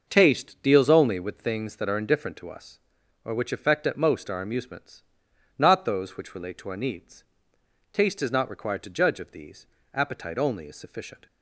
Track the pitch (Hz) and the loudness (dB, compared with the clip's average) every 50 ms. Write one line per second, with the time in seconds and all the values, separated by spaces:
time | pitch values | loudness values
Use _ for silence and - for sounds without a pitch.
0 | _ _ - 202 196 151 123 - - - - _ - 139 139 143 131 139 156 165 | _ _ 4 6 6 6 4 2 -4 -16 -20 _ 2 6 6 6 8 8 6 6
1 | 147 117 98 90 87 104 101 _ - 120 113 110 110 104 - _ 107 98 101 104 | 6 4 2 -2 -4 -6 -10 _ -6 -4 -4 -4 -6 -8 -6 _ -4 -2 -2 -2
2 | 107 107 151 151 - 92 82 - - 85 82 82 - - - _ _ _ _ _ | 0 0 -2 -2 -2 -12 -12 -10 -14 -14 -14 -16 -18 -20 -20 _ _ _ _ _
3 | _ _ _ _ _ 117 113 117 123 - 131 - _ 151 151 147 - 143 - - | _ _ _ _ _ -6 -4 -4 -4 -4 -6 -2 _ 0 0 2 0 -6 -2 0
4 | 160 160 127 - - - 95 90 95 104 117 123 - - 87 - _ - - - | 2 2 0 0 -4 -8 -6 -6 -6 -4 -6 -6 -6 -8 -16 -18 _ -20 -20 -20
5 | _ _ _ _ _ _ _ _ _ _ _ - 143 170 190 185 - 120 104 92 | _ _ _ _ _ _ _ _ _ _ _ 2 4 4 4 4 0 -4 -4 -4
6 | 95 92 - - 92 - - 95 87 90 90 - - 101 92 98 123 135 98 85 | -4 -8 -10 -14 -14 -12 -12 -10 -10 -10 -12 -10 -10 -10 -8 -6 -6 -6 -6 -8
7 | _ _ - - _ _ _ _ _ _ _ _ _ _ _ _ _ _ - - | _ _ -20 -20 _ _ _ _ _ _ _ _ _ _ _ _ _ _ -2 0
8 | 202 202 - - 147 120 123 131 131 - 104 - - 107 101 92 - 101 90 147 | 0 0 0 -4 -4 -2 0 -2 -2 -2 -8 -8 -4 -4 -4 -4 -8 -10 -2 2
9 | 180 170 - - 87 - - 80 76 78 85 - - _ _ _ _ _ - 131 | 2 2 0 -2 -12 -14 -14 -18 -16 -16 -18 -20 -20 _ _ _ _ _ -4 -4
10 | 143 - - - - 85 82 123 147 143 113 90 76 73 - - - - _ - | -4 -4 -6 -10 -10 -8 -4 -2 -2 -2 -2 -6 -10 -14 -16 -18 -20 -14 _ -14
11 | - - - _ - _ _ _ | -14 -14 -18 _ -20 _ _ _